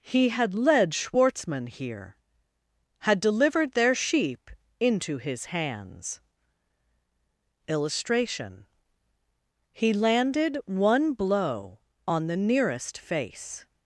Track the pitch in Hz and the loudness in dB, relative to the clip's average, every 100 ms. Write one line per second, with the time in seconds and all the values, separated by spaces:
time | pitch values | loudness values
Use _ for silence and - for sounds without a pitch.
0 | - 254 254 233 233 196 269 294 180 - | 0 2 2 2 -2 2 4 4 4 0
1 | - 247 254 - - 139 120 - 131 107 | -2 2 2 2 -6 -6 -6 -8 -8 -8
2 | 98 - _ _ _ _ _ _ _ _ | -12 -18 _ _ _ _ _ _ _ _
3 | - 202 214 214 294 320 302 240 240 254 | 0 2 2 2 2 2 0 2 2 2
4 | - 320 160 120 - - _ _ 247 214 | 0 0 0 -4 -16 -20 _ _ 0 0
5 | - 139 147 123 - 175 151 110 95 87 | -2 -6 -6 -8 -6 -4 -4 -6 -12 -12
6 | - - _ _ _ _ _ _ _ _ | -12 -12 _ _ _ _ _ _ _ _
7 | _ _ _ _ _ _ - 156 151 - | _ _ _ _ _ _ -4 -2 -2 -4
8 | - 240 240 - 107 95 104 _ _ _ | -2 -2 -2 -6 -10 -14 -20 _ _ _
9 | _ _ _ _ _ _ _ - 226 208 | _ _ _ _ _ _ _ -2 0 2
10 | 220 233 262 285 311 277 - 190 202 254 | 2 2 2 2 0 -2 -4 2 4 4
11 | 311 254 190 202 170 110 98 95 _ _ | 2 0 0 2 0 -4 -8 -18 _ _
12 | - 165 160 175 208 262 226 123 - - | -2 -2 0 0 2 2 0 -2 -8 -14
13 | - 165 113 - - - - _ | -6 -4 -4 -10 -16 -16 -18 _